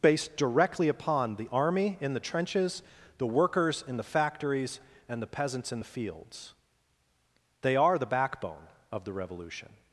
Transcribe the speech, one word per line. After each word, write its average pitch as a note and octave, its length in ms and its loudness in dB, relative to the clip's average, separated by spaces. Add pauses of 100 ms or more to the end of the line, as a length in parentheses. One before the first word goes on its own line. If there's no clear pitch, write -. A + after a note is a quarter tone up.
Based D#3 340 4
directly D3+ 520 2
upon C#3 480 0
the A2 160 -8
army F3+ 500 2
in C#3 120 -2
the B2 60 -2
trenches, F3+ 640 -2 (380)
the B2+ 80 0
workers D#3+ 600 2
in B2+ 100 -6
the A2 60 -4
factories, C#3+ 800 0 (280)
and A#2 140 -6
the G#2 40 -6
peasants C3 460 -4
in A#2 80 -6
the A2 60 -8
fields, - 720 -10 (1080)
they C3 140 2
are E3 220 6
the C3 80 0
backbone G#2 600 -2 (240)
of G#2 140 -6
the G2+ 80 -6
Revolution. F2+ 640 -10 (180)